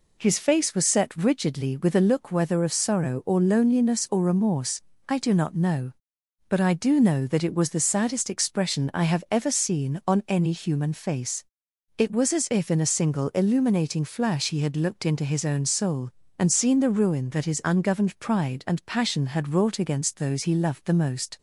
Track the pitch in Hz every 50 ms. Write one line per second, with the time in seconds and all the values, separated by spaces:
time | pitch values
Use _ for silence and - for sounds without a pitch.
0 | _ _ _ _ - 214 185 - - - 302 320 302 - - 190 165 - - 202
1 | 190 - - 160 170 247 277 - - 160 135 139 131 135 131 139 160 175 165 190
2 | 190 202 247 269 - - 180 170 170 160 180 170 170 160 - - - - 214 190
3 | 151 127 127 131 - - 185 185 185 185 202 226 240 240 240 254 240 233 233 220
4 | - - 208 190 180 180 180 190 220 220 175 135 127 - - - - - - _
5 | _ - 277 262 - 247 208 175 156 - - 165 170 185 165 135 127 127 - _
6 | _ _ _ _ _ _ _ _ _ _ 196 185 190 185 180 165 - 254 294 294
7 | 247 190 151 135 135 131 - 156 160 165 - 170 170 - - 165 - - - 202
8 | 220 240 269 247 - - - - - - _ 202 185 175 - 147 139 139 - 175
9 | 170 160 175 170 - _ 208 233 226 294 277 - - - 185 147 139 135 139 180
10 | _ - 190 202 - - 196 180 170 160 170 - - 180 151 143 147 151 156 -
11 | - 196 156 127 123 - - - - _ _ _ _ _ _ _ _ _ _ -
12 | 226 214 208 226 269 254 339 330 - - 247 202 165 - 170 160 160 151 - -
13 | 175 156 139 143 139 - - 185 190 202 240 269 262 247 202 180 160 147 - 160
14 | 151 - - - 240 226 180 143 - - 160 147 147 151 139 151 160 180 180 _
15 | - 160 156 147 151 135 151 147 - 151 143 139 139 139 - - 214 190 151 131
16 | 127 127 _ - - - _ - 185 170 - - 240 247 262 269 269 254 208 208
17 | 214 190 160 139 131 127 123 160 143 165 156 - - 165 175 185 175 202 190 196
18 | 208 185 - _ - - 226 196 156 131 127 135 - - 175 156 _ - - 233
19 | 240 - - 156 139 131 135 160 147 143 147 180 202 220 - - 185 156 147 139
20 | 139 - - - 151 139 139 139 - 175 165 165 170 165 135 - _ - 175 170
21 | 160 139 127 131 - - - _